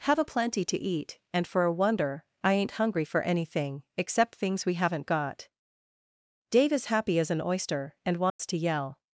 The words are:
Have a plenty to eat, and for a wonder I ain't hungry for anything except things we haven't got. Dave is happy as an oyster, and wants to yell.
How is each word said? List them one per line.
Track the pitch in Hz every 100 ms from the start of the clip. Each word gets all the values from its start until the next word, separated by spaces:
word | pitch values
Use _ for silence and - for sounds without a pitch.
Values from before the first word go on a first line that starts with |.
Have | - 294
a |
plenty | 302 247 233 220
to | 175 -
eat, | 190 165 - - _
and | 180
for | 180 185
a | 175
wonder | 170 202 214 143 143 _ _
I | 190
ain't | 196 196 -
hungry | 220 180
for | 156 165
anything | - 175 165 165 143 139 _ -
except | 180 - 226 -
things | 190 190
we | 185
haven't | 175 175 160 -
got. | 160 143 - - _ _ _ _ _ _ _ _ _ _
Dave | 233 294
is | 285
happy | - 220 214 165
as | 160
an | 160
oyster, | 175 185 - 147 139 _
and | 180
wants | 175 185 - -
to | 170
yell. | 165 156 135 135 _